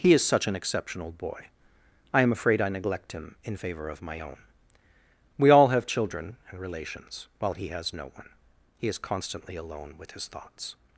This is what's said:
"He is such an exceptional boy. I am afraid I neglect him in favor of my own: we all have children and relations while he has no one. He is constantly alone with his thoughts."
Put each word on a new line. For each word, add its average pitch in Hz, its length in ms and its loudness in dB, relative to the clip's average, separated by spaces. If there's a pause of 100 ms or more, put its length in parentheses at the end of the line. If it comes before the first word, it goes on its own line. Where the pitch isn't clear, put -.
"He 175 120 8
is 147 120 6
such - 220 2
an 101 80 0
exceptional 90 560 -6
boy. - 380 -10 (600)
I 135 120 4
am 123 80 4
afraid 110 280 2
I 98 100 0
neglect 95 420 -6
him 80 320 -12
in 110 120 -6
favor 80 360 -8
of 76 100 -12
my 80 220 -10
own: 76 160 -12 (1000)
we 139 140 8
all 143 240 10
have 120 120 0
children 98 500 -4 (140)
and 92 100 -14
relations - 680 -10 (140)
while 98 140 -2
he 95 120 -8
has 85 260 -8
no 71 220 -10
one. - 140 -18 (480)
He - 100 -4
is 101 100 -2
constantly 95 600 -8
alone 76 420 -10
with - 140 -16
his - 160 -12
thoughts." - 480 -14 (220)